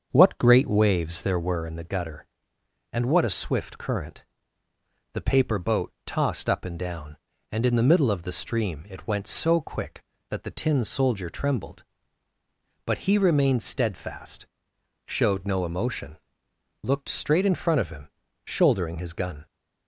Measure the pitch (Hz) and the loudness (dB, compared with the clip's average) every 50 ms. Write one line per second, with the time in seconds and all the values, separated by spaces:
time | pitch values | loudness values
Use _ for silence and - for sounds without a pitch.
0 | _ _ - 123 180 - - _ - 120 123 127 - - 104 104 107 104 95 87 | _ _ 6 6 6 6 6 _ 6 6 6 6 6 4 2 4 4 4 4 2
1 | 82 80 85 - - 101 92 87 82 87 87 85 82 82 82 82 82 - 98 92 | 0 0 -2 -2 0 0 -2 0 0 -2 -2 -2 -4 -6 -6 -8 -6 -4 -4 -4
2 | 87 80 73 - - _ _ _ _ _ _ _ _ _ _ _ _ _ - 117 | -4 -6 -10 -14 -18 _ _ _ _ _ _ _ _ _ _ _ _ _ -4 -2
3 | 120 123 151 175 139 104 - - - - 131 110 - - - - - - 123 98 | 0 2 2 2 2 2 0 0 0 0 -2 -2 -2 -6 -14 -10 -4 -4 -2 -2
4 | 76 76 - - _ _ _ _ _ _ _ _ _ _ _ _ _ _ _ _ | -4 -6 -12 -18 _ _ _ _ _ _ _ _ _ _ _ _ _ _ _ _
5 | _ _ _ 110 - - - 135 131 - 113 95 87 113 110 101 90 - _ _ | _ _ _ -2 0 2 2 2 2 2 -2 -2 0 0 0 0 -2 -4 _ _
6 | _ - - 156 147 117 92 - - - 101 - - 90 90 85 90 90 87 78 | _ -6 -2 -2 -2 0 -2 -2 -2 -2 -2 -2 -2 -8 -6 -4 -4 -6 -6 -8
7 | 73 73 76 _ _ _ _ _ _ _ - 113 117 123 120 117 117 131 165 170 | -10 -12 -14 _ _ _ _ _ _ _ -4 0 0 2 2 4 6 6 6 4
8 | 143 117 101 87 87 92 - - - - 117 117 110 95 80 73 80 - 95 92 | 4 2 0 -2 -2 -6 -6 -6 -4 -2 -2 -2 -2 -2 -4 -6 -10 -12 -14 -10
9 | - - 104 101 101 - - - - 165 170 170 - - - - 98 - _ - | -4 -4 -4 -2 -2 -2 -2 0 2 2 2 0 0 -4 -6 -6 -6 -6 _ -20
10 | _ _ _ _ _ _ 107 101 - 107 - - - 156 151 135 113 - - - | _ _ _ _ _ _ -8 -8 -8 -8 -8 -4 0 2 2 2 0 0 0 0
11 | 135 131 117 95 92 85 - - - 143 139 107 - 73 - - - _ _ _ | 0 0 0 -2 -6 -8 -6 -4 -2 -2 -2 -2 -4 -8 -14 -18 -20 _ _ _
12 | _ _ _ _ _ _ _ _ _ _ _ _ _ _ _ _ _ - 110 - | _ _ _ _ _ _ _ _ _ _ _ _ _ _ _ _ _ -4 -4 -2
13 | - - 202 208 196 180 156 143 139 135 131 117 - - - - 123 110 98 - | 0 0 2 4 4 4 4 4 4 4 2 2 0 -2 -2 0 -2 -2 -2 -6
14 | - 87 78 76 - - - - - _ _ _ _ _ _ _ _ _ _ _ | -10 -10 -10 -10 -12 -12 -14 -14 -14 _ _ _ _ _ _ _ _ _ _ _
15 | _ - - - 131 107 98 95 90 101 98 95 90 85 85 90 107 127 - - | _ -8 -2 0 2 2 0 0 -2 -2 0 0 0 -2 -2 -2 -2 -2 -4 -6
16 | - 76 78 - _ _ _ _ _ _ _ _ _ _ _ _ - 107 139 139 | -10 -12 -14 -20 _ _ _ _ _ _ _ _ _ _ _ _ -2 -2 -2 -2
17 | _ - - - - - 147 175 190 196 180 - - 170 160 131 92 76 76 71 | _ -4 -4 -4 0 2 2 2 2 0 0 0 0 0 2 2 0 -2 -6 -12
18 | 71 - _ _ _ _ _ _ _ - - - 180 151 117 98 87 80 85 80 | -12 -16 _ _ _ _ _ _ _ -8 0 4 4 4 4 2 -2 -4 -4 -6
19 | 90 85 - - 92 90 80 73 78 _ _ _ _ _ _ _ _ | -6 -6 -4 -4 -4 -4 -6 -10 -14 _ _ _ _ _ _ _ _